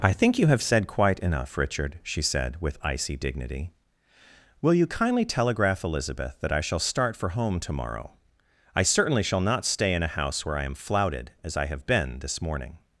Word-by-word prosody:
"I 95 -1 +6
think 240 - +4
you - - +6
have 135 -5 +5
said 110 -5 +4
quite 100 -2 +3
enough, 75 -8 -3
Richard," 75 +3 -3
she 80 -2 -4
said, 70 -1 0
with 75 -4 -5
icy - - -2
dignity. 70 +4 -7 0.9
"Will 160 +4 +5
you 170 -1 +5
kindly 230 +5 +1
telegraph 110 - +1
Elizabeth 75 -5 -5
that - - -3
I - - +2
shall - - -2
start 125 -3 +1
for 95 - -4
home 100 -2 -2
tomorrow? 70 -7 -7 0.6
I - - +4
certainly - - +4
shall 95 - 0
not 110 +7 +1
stay 100 -4 +2
in 85 - 0
a 80 -3 -2
house - - -2
where 75 -2 -3
I 70 - -2
am 70 0 -5
flouted 100 +4 -2
as - - -7
I 70 -1 -1
have 70 -2 -8
been 65 -1 +1
this 70 +2 -5
morning." 80 -1 -6
85 Hz, 200 wpm, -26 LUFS, 70-110 Hz, 0.9 s, I